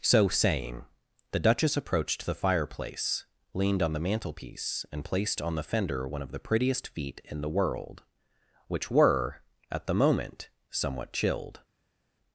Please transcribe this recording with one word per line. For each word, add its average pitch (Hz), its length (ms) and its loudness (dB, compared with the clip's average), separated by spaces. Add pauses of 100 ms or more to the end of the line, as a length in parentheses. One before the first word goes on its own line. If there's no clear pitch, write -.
So 107 260 6
saying, 62 580 0 (460)
the 92 80 0
duchess 120 380 4
approached - 480 -2
the 87 80 0
fireplace, - 920 -2 (280)
leaned 98 300 2
on 80 100 2
the 76 60 0
mantelpiece, - 920 -4
and 76 140 -4
placed 98 380 -2
on 82 100 0
the 78 100 0
fender 73 440 -2
one 71 160 -4
of 67 100 -8
the 67 80 -8
prettiest 127 480 0
feet 69 380 -8
in 76 160 -6
the 76 80 -2
world, 76 540 -2 (680)
which 87 200 -2
were, 82 520 4 (280)
at - 180 -4
the 87 60 0
moment, 98 560 0 (200)
somewhat 65 420 -6
chilled. 52 480 -2 (760)